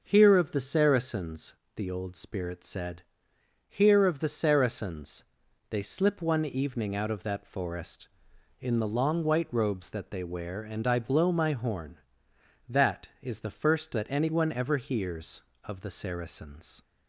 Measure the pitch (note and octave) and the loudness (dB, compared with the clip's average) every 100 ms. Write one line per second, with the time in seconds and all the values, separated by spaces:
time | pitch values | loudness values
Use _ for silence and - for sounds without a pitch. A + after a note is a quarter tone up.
0 | - G#3 G#3 F#3+ D#3+ C#3 C3 D#3+ D3+ C3 | 4 8 10 8 4 -2 0 4 6 4
1 | B2+ G#2 E2 D#2+ - _ _ - F#2+ F2+ | 2 -4 -6 -8 -12 _ _ -8 -4 -4
2 | F#2 F2+ - G2 F2+ F2+ - G2 F2 F2 | -6 -8 -8 -6 -6 -6 -8 -6 -6 -8
3 | _ _ _ _ _ _ _ - G#3 G3+ | _ _ _ _ _ _ _ 4 6 6
4 | F#3+ C#3+ D#3 - D#3 D3 B2 - G2 D#2 | 4 2 -4 0 4 4 4 0 -4 -6
5 | - - _ _ _ _ _ G#2+ G2+ - | -10 -14 _ _ _ _ _ -4 -4 0
6 | G3 G3+ E3 D#3+ D#3 C3 C#3 B2 G#2 G2+ | 0 0 -2 0 0 -2 -2 -2 -2 -2
7 | G#2+ G#2 G#2+ G2+ - G2 F2 E2+ E2 - | -2 -2 -4 -4 -6 -6 -4 -4 -6 -10
8 | - _ _ - _ _ C3 A#2 G#2+ A2 | -14 _ _ -20 _ _ -2 0 0 0
9 | C3+ E3+ D#3 D#3 D#3+ A#2 G#2+ F#2+ - G#2 | 0 0 0 0 0 0 0 -2 -6 -10
10 | - F#2+ F2 F2 E2+ F#2+ A2 A2 A#2 B2 | -8 -8 -6 -6 -6 -6 -6 -4 0 0
11 | A#2 C#3+ F3 E3+ D#3 C3 A#2+ F#2+ D2+ - | 2 2 2 2 0 0 -2 -4 -6 -16
12 | _ _ _ _ _ _ - C3 B2 F#2 | _ _ _ _ _ _ -4 2 2 0
13 | - _ C3 A2 G#2+ - D3+ D#3+ - A#2 | -14 _ -8 -6 -8 -2 0 0 -2 -6
14 | G#2+ C#3 D#3+ D#3+ D#3+ B2 B2 C#3+ B2+ A#2+ | -2 -2 0 0 0 -2 -2 -2 -2 -2
15 | F#2 E2 D#2 - _ _ - F#2+ G2+ - | -2 -4 -6 -8 _ _ -12 -10 -8 -8
16 | G2 F2 E2+ - D2 D2 - - _ _ | -6 -6 -6 -8 -10 -14 -14 -14 _ _